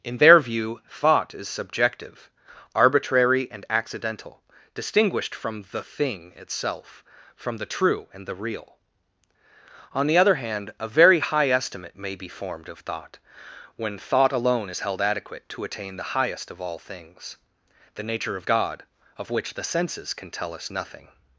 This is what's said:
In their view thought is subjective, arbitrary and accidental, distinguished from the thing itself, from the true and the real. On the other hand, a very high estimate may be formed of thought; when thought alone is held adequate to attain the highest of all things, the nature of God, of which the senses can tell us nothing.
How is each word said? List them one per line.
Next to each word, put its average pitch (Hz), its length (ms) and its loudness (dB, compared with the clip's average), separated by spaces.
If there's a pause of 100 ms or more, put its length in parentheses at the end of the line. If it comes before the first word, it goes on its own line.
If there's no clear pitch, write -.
In 123 140 -6
their 160 220 12
view 113 500 -2
thought 147 460 2
is 98 120 -10
subjective, - 840 -4 (420)
arbitrary 127 760 2
and 104 180 -14
accidental, 113 720 -6 (320)
distinguished 139 600 0
from 110 360 -6
the 107 120 -4
thing 92 520 -6
itself, - 680 -8 (320)
from 117 220 -6
the 104 100 -6
true 131 440 0
and 95 160 -12
the 98 80 -6
real. 101 420 -8 (1160)
On 139 140 0
the 156 100 4
other 185 180 8
hand, 110 440 -4
a 110 80 -4
very 165 320 8
high 147 300 2
estimate 127 460 -2
may 98 200 -6
be 92 120 -12
formed 87 400 -8
of 85 120 -12
thought; 80 400 -10 (560)
when 104 240 -4
thought 135 320 4
alone 123 400 0
is 90 100 -8
held 98 220 -4
adequate 104 480 -2
to 107 160 -6
attain 95 320 -8
the - 180 -8
highest 120 340 -2
of 92 120 -12
all 85 160 -6
things, 87 580 -14 (600)
the 107 120 -6
nature 113 300 -4
of 92 100 -8
God, 98 380 0 (340)
of 104 140 -8
which 117 240 -2
the 98 100 -6
senses 160 480 -4
can 90 180 -12
tell 85 220 -6
us - 180 -10
nothing. 87 380 -8 (320)